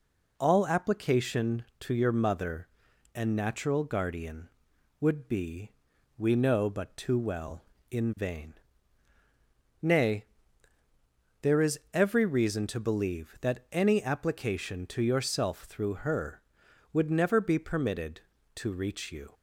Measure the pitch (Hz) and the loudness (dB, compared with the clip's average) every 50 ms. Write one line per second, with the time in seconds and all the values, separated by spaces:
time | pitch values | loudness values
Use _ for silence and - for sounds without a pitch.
0 | _ _ _ _ _ _ _ _ 135 151 175 202 190 151 160 180 - - 208 202 | _ _ _ _ _ _ _ _ 4 6 6 6 4 2 0 0 2 0 -2 0
1 | - - 127 123 123 - - 123 113 113 117 117 117 - _ _ - - 127 117 | 2 2 2 4 2 0 -2 0 0 0 -2 -4 -6 -12 _ _ -4 -2 0 2
2 | 123 123 117 117 113 107 101 87 92 87 82 80 87 _ _ _ _ _ _ _ | 2 2 4 2 2 2 0 0 -2 -6 -6 -8 -10 _ _ _ _ _ _ _
3 | _ _ _ 113 113 113 107 104 104 110 117 - - 147 139 147 151 143 - 101 | _ _ _ -4 -2 0 0 0 0 -2 -4 -2 -2 0 0 0 -2 -2 -2 -2
4 | 92 90 85 85 82 80 80 80 80 - _ _ _ _ _ _ _ _ _ _ | -2 -2 -4 -6 -8 -8 -10 -12 -14 -18 _ _ _ _ _ _ _ _ _ _
5 | 147 156 156 147 131 _ 120 98 90 82 82 87 104 - _ _ _ _ _ _ | 0 0 0 0 -4 _ -2 -2 -2 -4 -8 -10 -12 -14 _ _ _ _ _ _
6 | _ _ _ - 107 113 120 120 127 135 123 104 104 104 101 101 90 - _ - | _ _ _ -2 2 2 4 4 4 4 4 4 2 0 -2 -4 -8 -8 _ -10
7 | - - 127 120 117 107 90 82 80 80 80 78 _ _ _ _ _ _ - 120 | -2 0 0 0 0 -2 -4 -4 -6 -8 -10 -12 _ _ _ _ _ _ -4 -2
8 | 113 113 107 - 101 92 85 78 73 78 - - _ _ _ _ _ _ _ _ | -2 -2 -2 -4 -4 -6 -6 -8 -12 -16 -20 -20 _ _ _ _ _ _ _ _
9 | _ _ _ _ _ _ _ _ _ _ _ _ _ _ _ _ - 160 170 160 | _ _ _ _ _ _ _ _ _ _ _ _ _ _ _ _ 2 4 4 4
10 | 127 107 107 104 - _ _ _ _ _ _ _ _ _ _ _ _ _ _ _ | 4 2 2 -2 -6 _ _ _ _ _ _ _ _ _ _ _ _ _ _ _
11 | _ _ _ _ _ _ _ _ - 143 147 151 156 151 147 - _ _ - 160 | _ _ _ _ _ _ _ _ 2 4 4 6 4 2 0 -4 _ _ 0 2
12 | 202 202 233 233 226 190 139 123 113 107 104 110 104 101 - 120 104 113 110 104 | 2 4 4 2 2 4 4 2 2 2 2 -2 -4 -4 -4 -4 -2 0 0 0
13 | 101 95 87 82 80 - - - - 123 123 - _ _ - 170 190 208 214 208 | 0 -2 -2 -6 -10 -14 -14 -4 -2 -2 -2 -4 _ _ -2 2 4 4 4 4
14 | - 127 139 - - 165 156 - - 117 95 90 - - 98 90 90 - - 123 | 2 -2 -4 -2 -2 -4 -4 -2 -2 -4 -2 -2 -4 -8 -8 -8 -8 -6 -2 0
15 | 117 117 127 135 127 - - - 120 92 90 - - - - - 107 101 98 95 | 2 2 2 0 -2 -2 -2 0 -2 -2 -2 -6 -14 -18 -6 -4 -2 -2 -2 -4
16 | - 143 160 113 78 73 - - _ _ _ _ _ _ _ _ _ _ - 156 | -4 -2 -2 -2 -4 -6 -10 -16 _ _ _ _ _ _ _ _ _ _ -2 -2
17 | 160 151 160 160 170 175 226 220 196 - 160 160 - - 165 160 139 110 95 85 | 0 0 2 0 2 2 2 0 2 2 -2 -2 -2 -4 -4 -2 0 0 -2 -2
18 | 80 78 78 - _ _ _ _ _ _ _ - - 113 92 90 95 101 - - | -6 -8 -10 -14 _ _ _ _ _ _ _ -6 -6 -6 -4 -2 -4 -4 -4 -8
19 | - - - 76 71 71 - _ | -12 -10 -10 -12 -14 -16 -18 _